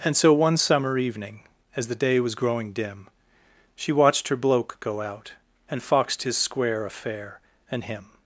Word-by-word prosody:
And 155 -3 +2
so 160 -2 +8
one 160 +2 +4
summer 135 -5 +3
evening, 110 -4 -5 0.3
as 130 -4 -3
the 120 - -5
day 130 0 +2
was 120 -2 -1
growing 120 -3 -2
dim, 100 -2 -8 0.7
She - - -4
watched 145 -1 +5
her 140 - +1
bloke 130 -2 0
go 105 -1 -5
out, 105 0 -10 0.4
and - - -5
foxed - - +1
his - - -1
square 115 -4 0
affair 105 0 -9 0.3
and - - -5
him. - - -11
120 Hz, 175 wpm, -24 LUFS, 105-140 Hz, 0.7 s, so